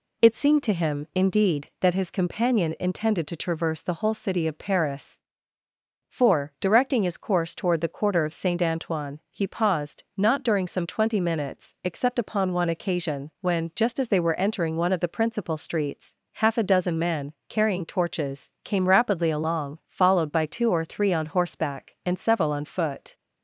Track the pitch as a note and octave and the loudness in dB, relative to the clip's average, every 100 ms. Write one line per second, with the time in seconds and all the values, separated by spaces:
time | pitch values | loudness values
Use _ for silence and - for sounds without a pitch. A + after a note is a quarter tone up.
0 | _ _ A3+ - C#4+ D4+ - F3 D#3+ D3 | _ _ 4 6 2 4 2 0 0 -2
1 | D3+ F#3 F#3+ G#3+ G#3 D3 - _ F3+ F3+ | -4 0 2 4 2 0 -4 _ 0 2
2 | F#3+ - F3+ - A#3+ A#3+ E3 E3 F#3 - | -2 0 -2 0 2 2 0 0 -2 0
3 | A3 G3+ D3+ D#3+ - D#3+ E3 D#3+ - E3+ | 0 0 -2 -6 -4 -2 -2 -2 -4 -2
4 | G#3+ G#3+ - F3+ D#3+ D3+ - F#3+ D3+ C#3 | -2 -2 -2 -2 -2 -4 -2 0 0 -4
5 | - - _ _ _ _ _ _ _ _ | -8 -12 _ _ _ _ _ _ _ _
6 | _ - B3 D#3 C#3+ _ G3 A3 C4+ B3 | _ 2 4 4 0 _ 2 2 4 0
7 | F3+ - - F#3 E3 - F3+ E3 E3 - | 0 -2 -2 0 0 -2 0 0 -2 -2
8 | G#3 F#3 D3+ - F3+ F3 E3 E3 - D#3+ | 0 0 -2 -2 -2 0 0 -2 -4 -6
9 | C#3+ D3 _ - G3 - G#3+ D#3+ D3 - | -4 -10 _ -6 -6 0 0 0 -2 -8
10 | _ - G#3 C4+ - G3+ F3+ F#3 E3+ - | _ 0 0 2 0 0 0 -2 -4 -2
11 | A3 G3+ E3+ D#3+ C#3+ - - _ F3+ - | 0 2 0 -2 -4 -8 -12 _ -6 0
12 | B3 B3 - G3+ F#3+ F3+ E3+ E3 - F3+ | 0 0 -2 -2 0 0 -2 -2 -2 -2
13 | E3+ C#3+ D3 _ F3+ E3+ E3 - A#3 - | -2 -4 -8 _ -2 -2 -2 0 0 0
14 | B3+ F#3 E3 - G3 G#3 E3 D#3+ F3 F3+ | 0 2 2 0 -2 0 -2 0 0 0
15 | F3 - A3+ A3 - D#3 - E3 D3 - | -2 -2 -2 -2 -4 -6 -2 -2 -2 -6
16 | - _ _ - A3 A3+ G3 F#3 F3 E3 | -12 _ _ -2 0 0 2 2 2 -2
17 | F3 D#3 C#3 - _ - G#3+ G3 E3 - | -2 -2 -6 -12 _ -2 0 -2 -4 -2
18 | F3 - C#3+ C#3 - _ - G3 F#3 F#3+ | -2 -2 -4 -4 -10 _ -4 0 4 4
19 | A#3+ E3+ E3 D3+ D#3+ E3 C#3+ D#3+ _ - | 4 0 0 0 0 -2 -4 -10 _ 2
20 | F#3 F#3+ D#3 D#3+ D#3 - A#3 E3+ E3 - | 4 4 2 0 -2 0 0 0 -2 -2
21 | G3+ E3 D#3 F#3 F3 - D3 C#3 - _ | 0 0 0 -2 -2 -2 -4 -4 -14 _
22 | - F#3 - A3+ D#3 C#3+ D3+ - D#3+ C#3 | -4 0 0 2 0 -2 -4 -4 -4 -4
23 | - - _ _ | -14 -20 _ _